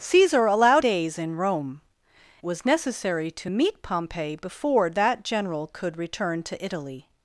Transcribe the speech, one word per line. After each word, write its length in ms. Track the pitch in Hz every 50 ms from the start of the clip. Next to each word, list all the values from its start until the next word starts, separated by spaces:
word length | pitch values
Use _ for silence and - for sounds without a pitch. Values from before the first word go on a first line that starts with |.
| -
Caesar 440 | - - 359 381 339 311 254 226
allowed 360 | 214 196 214 233 240 269 311
days 400 | 285 240 202 175 165 160 151 175
in 160 | 165 160 165
Rome. 460 | 165 185 196 190 156 143 135 131 147 _ _ _ _ _ _ _ _ _ _ _ _
Was 220 | - 175 175 165 -
necessary 680 | 247 302 330 - 269 226 - - 196 175 160 156 165
to 180 | - - - 185
meet 340 | 185 220 302 415 427 _
Pompey 540 | - - 190 170 170 165 - 175 156 151 156
before 520 | 156 - 185 - - - 294 277 226 185 170
that 360 | 165 202 202 240 247 - -
general 420 | - 226 214 202 185 165 151 151
could 300 | - - - - 175 160 170
return 460 | 170 170 - - 208 175 165 165 165
to 200 | - 180 - -
Italy. 440 | 190 190 160 143 139 135 131 _ _ _ _